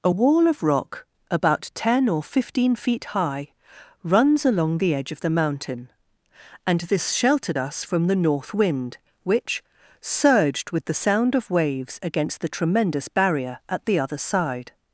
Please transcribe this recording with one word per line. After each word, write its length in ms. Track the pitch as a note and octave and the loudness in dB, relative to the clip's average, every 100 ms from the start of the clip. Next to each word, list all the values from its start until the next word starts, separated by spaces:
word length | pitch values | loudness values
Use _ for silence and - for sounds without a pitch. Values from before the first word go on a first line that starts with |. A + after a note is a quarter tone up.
A 60 | F3+ | 0
wall 400 | F3+ B3+ D#4+ E4+ | 2 4 4 4
of 160 | D4+ | 2
rock, 420 | D#3 C#3 - - - _ _ | 0 0 -2 -16 -18 _ _
about 420 | E3 E3 - - | 0 2 0 -6
ten 320 | - A3+ B3 B3+ | -4 0 2 2
or 160 | D#3+ | 0
fifteen 540 | - C4+ - - B3+ A#3 | -2 -2 -2 0 0 0
feet 340 | - A#3+ - G3+ | -2 -2 -4 -2
high, 300 | D#3+ C#3 C#3+ _ _ - - _ | -2 -4 -10 _ _ -20 -20 _
runs 400 | E3+ G3 C#4 D4 | 2 4 4 4
along 320 | C#4 G3 D#3+ E3 | 2 2 0 0
the 180 | F#3 | 0
edge 160 | C#3 C#3 | 0 -4
of 80 | D#3 | -4
the 100 | D#3+ | -2
mountain, 600 | E3 D#3 C#3+ - B2 B2 _ _ _ _ - - - | 0 0 -2 -8 -10 -10 _ _ _ _ -20 -20 -8
and 140 | - F3 | -2 -2
this 320 | E3+ F#3 - | 0 -2 -2
sheltered 480 | - B3 C#4+ - D3 | 0 2 2 -2 -4
us 260 | C3+ - | -4 -8
from 240 | - E3+ F3 | -4 0 0
the 140 | F#3+ | 2
north 320 | E3 C#3+ - | 2 0 -4
wind, 460 | G3+ G3+ C#3 B2 - _ _ | 0 0 0 -6 -12 _ _
which, 400 | F3+ A3+ - - _ _ _ _ | -2 -2 -2 -10 _ _ _ _
surged 680 | - - D4 A#3+ D3 D3 - | -10 2 4 6 2 -2 -4
with 140 | E3 | -4
the 160 | - D#3 | -4 -4
sound 340 | G#3+ G#3 B3 | 0 2 2
of 140 | C4 - | 0 0
waves 500 | F3 D#3 C3 C3 - | 0 0 -2 -8 -8
against 380 | F3 D#3 D3+ - | -6 -2 -4 -4
the 80 | D#3+ | -8
tremendous 580 | - E3 G#3+ G3+ C#3+ - | -2 0 2 0 -2 -4
barrier 520 | - F#3+ D3+ B2+ B2 - | 0 0 0 -4 -10 -8
at 160 | F#3 | -6
the 120 | - F3+ | 0 0
other 200 | C3+ C#3+ | 0 -6
side. 560 | - G3 D#3 B2 A#2+ _ _ | -4 -2 -2 -6 -12 _ _